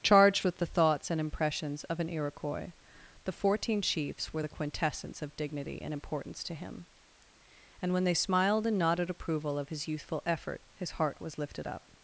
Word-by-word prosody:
Charged 200 -1 +9
with 180 -2 +1
the 175 - +1
thoughts 160 -2 +3
and 160 -2 +1
impressions 150 -1 -1
of 165 +1 -4
an 165 -1 0
Iroquois, 150 0 -4 0.5
the 190 - -1
fourteen 205 +3 +2
chiefs 155 -5 0
were 160 - -1
the 155 - -1
quintessence 150 +1 -3
of 150 0 -7
dignity 150 -1 -5
and - - -6
importance 145 -1 -6
to 170 - -5
him, 90 - -10 1.0
and 180 0 0
when 185 0 +3
they 175 - +4
smiled 195 +5 +4
and 220 -3 +3
nodded 170 +1 +3
approval 155 -4 -2
of 140 -1 -3
his 155 0 -5
youthful 155 0 -4
effort 170 -2 -2
his 180 -3 -5
heart 155 -3 -1
was 160 -2 -8
lifted 145 -1 -5
up. - - -9
160 Hz, 185 wpm, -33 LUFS, 150-180 Hz, 1.0 s, Charged